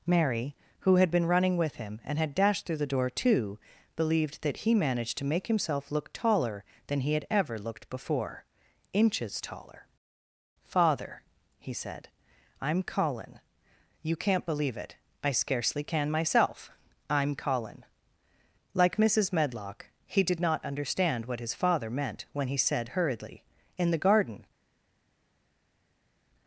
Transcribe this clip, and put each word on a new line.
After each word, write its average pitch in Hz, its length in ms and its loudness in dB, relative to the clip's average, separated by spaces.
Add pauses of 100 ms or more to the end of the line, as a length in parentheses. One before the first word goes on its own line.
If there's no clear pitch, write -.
Mary, 143 500 2 (240)
who 190 160 6
had 180 160 6
been 170 160 2
running 180 300 2
with 165 180 0
him 107 280 -6
and 143 140 -2
had 151 180 -2
dashed 196 300 2
through 160 120 -2
the 147 100 -2
door 127 220 0
too, 120 500 2 (360)
believed 160 460 0
that 147 160 -2
he 226 160 2
managed 131 440 0
to 139 80 -4
make 151 220 0
himself 160 440 -2
look 147 220 -4
taller 127 500 0 (240)
than 143 140 0
he 147 120 0
had 151 160 -2
ever 135 300 0
looked 110 300 -8
before, 127 560 -4 (480)
inches 208 460 0
taller. - 480 -14 (760)
"Father," 156 580 2 (380)
he 131 140 -8
said, - 360 -8 (520)
"I'm 170 220 0
Colin. 139 560 -2 (600)
You 160 140 0
can't 190 300 0
believe 147 320 -2
it. - 180 -10 (280)
I 143 80 0
scarcely 131 520 -2
can 151 260 -2
myself. 160 600 0 (380)
I'm 143 260 0
Colin." 120 480 -4 (920)
Like 180 260 4
Missus 214 340 2
Medlock, 123 540 -2 (180)
he - 180 2
did 170 160 0
not 165 240 0
understand 139 640 -2
what 117 160 -4
his 117 120 -6
father 151 360 0
meant 123 420 -4
when 139 160 -2
he 135 100 -2
said 120 320 0
hurriedly: 135 540 -4 (340)
"In 170 140 2
the 165 60 2
garden! 180 480 2 (2000)